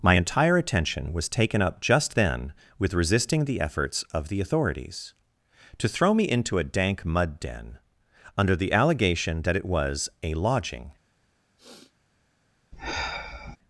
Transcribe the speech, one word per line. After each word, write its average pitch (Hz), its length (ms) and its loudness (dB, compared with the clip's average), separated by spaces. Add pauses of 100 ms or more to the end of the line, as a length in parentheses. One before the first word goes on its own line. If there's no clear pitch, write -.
My 90 120 8
entire 143 440 4
attention 117 540 0
was 82 160 -4
taken 110 340 2
up 90 200 0
just - 360 2
then 71 380 0 (260)
with 92 140 0
resisting 113 540 2
the 123 160 -4
efforts 76 500 -4
of 78 140 -2
the" 98 140 -4
authorities" 92 760 -4 (640)
to - 80 -2
throw 185 260 2
me 220 160 2
into 117 300 0
a 80 60 0
dank 95 400 -2
mud 82 340 0
den, 58 400 -12 (580)
under 95 200 4
the 87 160 0
allegation 95 680 2
that 87 120 0
it - 100 -2
was 73 440 -2 (120)
a 80 140 -4
lodging. 82 560 -2 (2750)